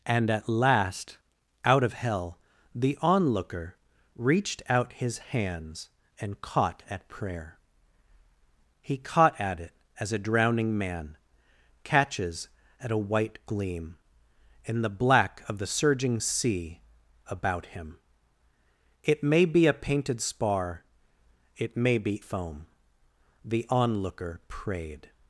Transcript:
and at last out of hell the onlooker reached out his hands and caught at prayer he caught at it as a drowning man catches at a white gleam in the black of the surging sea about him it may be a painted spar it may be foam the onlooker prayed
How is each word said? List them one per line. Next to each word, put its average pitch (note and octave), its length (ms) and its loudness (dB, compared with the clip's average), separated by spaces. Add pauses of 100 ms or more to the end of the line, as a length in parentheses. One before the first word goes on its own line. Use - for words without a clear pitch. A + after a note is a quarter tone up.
and A#2 240 2
at G#2+ 200 0
last A2+ 680 2 (460)
out C3 200 6
of A2+ 100 0
hell F#2 440 -6 (360)
the C3+ 280 -2
onlooker A2+ 760 0 (400)
reached D3 520 0
out B2 260 0
his A#2+ 260 -6
hands E2+ 680 -6 (300)
and G2+ 220 -8
caught - 480 -2
at F#2+ 180 -12
prayer E2+ 500 -10 (1200)
he C#3 160 -4
caught D#3+ 420 4
at F#2+ 200 -4
it E2+ 140 -14 (260)
as G2+ 120 -4
a A2 80 0
drowning A2+ 580 2
man E2+ 400 -6 (680)
catches G2 640 0 (320)
at A2+ 120 -6
a A2 60 0
white A2 480 0
gleam F2+ 500 -6 (720)
in A2+ 160 -2
the A2+ 80 0
black A2+ 580 4
of G#2 100 -6
the F#2+ 100 -6
surging C3 520 2
sea F2 600 -2 (480)
about F2+ 400 -4
him D#2+ 300 -14 (1080)
it D3+ 200 0
may D#3 220 6
be E3 200 4
a D3 80 6
painted C3+ 480 -2
spar F#2 600 -2 (760)
it A#2 180 -6
may A#2+ 220 2
be G#2 240 -2
foam E2 480 -8 (760)
the A2+ 240 -4
onlooker G2 800 0
prayed D#2+ 640 -8 (200)